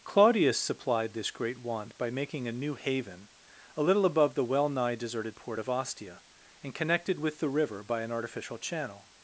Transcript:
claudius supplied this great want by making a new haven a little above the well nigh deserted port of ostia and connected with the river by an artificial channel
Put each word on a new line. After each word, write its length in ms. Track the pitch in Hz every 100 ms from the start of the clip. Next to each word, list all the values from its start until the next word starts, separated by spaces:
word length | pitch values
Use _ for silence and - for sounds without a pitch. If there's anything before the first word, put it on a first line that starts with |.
claudius 540 | - 202 214 220 147 113
supplied 560 | - - - 117 113
this 160 | 110 104
great 300 | - 117 123
want 360 | 120 110 104 -
by 120 | 120
making 380 | 127 143 143 120
a 40 |
new 220 | 117 147
haven 560 | 135 139 131 113 92 101 - - - - -
a 60 |
little 220 | 151 202
above 280 | 190 156 147
the 100 | 135
well 240 | 120 139 147
nigh 280 | 135 120
deserted 400 | 117 117 117 110
port 240 | - - 110
of 100 | 113
ostia 540 | 127 131 - 98 90 - - - -
and 120 | 139
connected 460 | - 156 170 180 156
with 200 | 156 -
the 100 | 147
river 340 | 143 139 101
by 180 | 104 117
an 80 | 113
artificial 480 | 117 113 120 - 117
channel 520 | - 165 127 101 - -